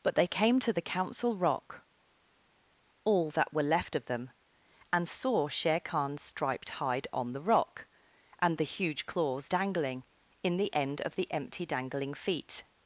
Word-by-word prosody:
But - - +2
they - - +6
came 220 +7 +5
to 230 -2 +2
the 170 - 0
Council 185 +7 -1
Rock, 180 -3 -1 1.2
all 180 -7 +4
that 145 - +1
were 150 0 +2
left 160 +4 +2
of - - -4
them, 125 +1 -4 0.6
and 175 -1 +3
saw 225 - +1
Shere 160 +3 +3
Khan's 145 -3 -2
striped 135 -2 -2
hide 130 -1 -2
on 120 -1 -2
the 135 - -6
rock, 225 +7 +2 0.5
and 175 -2 +3
the 160 - +2
huge 155 -1 -2
claws 140 -6 -1
dangling 170 -9 0 0.4
in 180 -2 +1
the 205 +2 0
end 145 -1 0
of - - -4
the 185 - -1
empty 180 - -3
dangling 140 -2 -3
feet. - - -2
160 Hz, 165 wpm, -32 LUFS, 140-185 Hz, 1.2 s, they